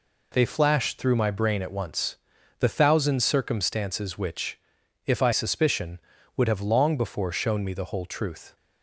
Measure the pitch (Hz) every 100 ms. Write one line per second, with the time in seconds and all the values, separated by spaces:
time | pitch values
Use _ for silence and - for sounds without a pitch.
0 | _ _ _ 127 120 - 147 147 - -
1 | 131 120 107 101 110 104 92 98 87 -
2 | - - _ _ _ _ 120 - 147 156
3 | 143 135 - 139 - 110 - 110 101 -
4 | 101 95 92 - - - _ _ _ _
5 | - 123 127 113 110 - 156 - 87 87
6 | _ _ _ - 117 101 101 117 151 143
7 | 117 - 92 - 117 107 98 92 90 101
8 | 90 - 101 80 - _ _ _